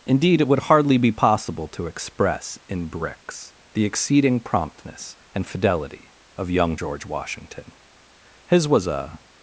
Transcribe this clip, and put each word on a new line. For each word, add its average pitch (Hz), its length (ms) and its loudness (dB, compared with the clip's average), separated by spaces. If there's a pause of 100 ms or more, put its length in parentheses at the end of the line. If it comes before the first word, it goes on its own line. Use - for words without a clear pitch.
Indeed, 151 360 4
it 135 60 4
would 131 160 2
hardly 147 340 4
be 120 140 4
possible 104 580 0
to - 160 -8
express - 720 -4 (100)
in 87 200 -6
bricks - 640 -12 (200)
the 113 120 2
exceeding 135 540 2
promptness - 760 -6 (180)
and 95 120 -4
fidelity 90 680 -4 (240)
of 92 120 -6
young 85 280 2
George 71 300 -8
Washington. - 680 -10 (760)
His 165 220 4
was 110 180 4
a 71 340 -6 (220)